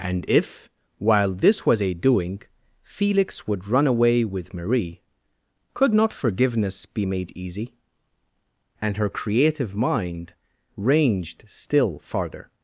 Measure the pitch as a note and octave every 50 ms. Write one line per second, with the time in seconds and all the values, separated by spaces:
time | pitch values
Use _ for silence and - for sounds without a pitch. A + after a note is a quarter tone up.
0 | - F2+ F2+ F2+ F2 - A2+ D3 - - - - - _ _ _ _ _ _ _
1 | A2 A2 G#2+ G#2 G2+ G2 F#2+ F#2 D3+ F#3+ A3+ - - D3 A#2+ G#2 G#2 F#2+ F2+ F2
2 | F#2 C3+ B2+ G2 F2 F2 G2 G2+ - _ _ _ _ _ _ _ _ _ - -
3 | G3+ G3+ G3 G3 G3 F#3+ - - - - G#2 F#2+ F#2+ G2 A2+ C3+ D3+ C#3 B2 A#2
4 | A#2 A#2+ A#2+ A#2+ A#2 G#2 F#2+ F#2+ E2+ - - F2 E2+ F#2+ B2 B2 F#2+ E2+ F2 _
5 | _ _ _ _ _ _ _ _ _ _ _ _ _ _ _ - C4 C4+ G#3+ G#3+
6 | A3 A3 - - - A#2 F#2+ F#2+ B2+ C3 A#2+ A#2+ G#2 F#2+ - - - _ _ A2
7 | G2+ F#2+ F#2+ F#2 F#2 F2+ - F2+ F#2 F2+ F2 G2 A#2 - _ _ _ _ _ _
8 | _ _ _ _ _ _ _ _ _ _ _ _ _ _ _ _ G#2+ G#2+ G2 G2+
9 | G#2+ G2 - - - G#2+ G#2 A#2+ C#3+ D#3 D3+ - B2+ G2 G2 G2+ A#2+ D3+ D#3 A#2
10 | F#2 F2 E2+ F2 E2+ - _ _ _ _ _ _ _ _ _ - G2+ A#2+ C#3+ D#3+
11 | D#3 C3 G#2 F#2 E2+ - - - - - - - - _ - D3 B2+ G2 D#2 -
12 | _ - - G2+ F2+ D#2+ D#2+ D#2 - _ _ _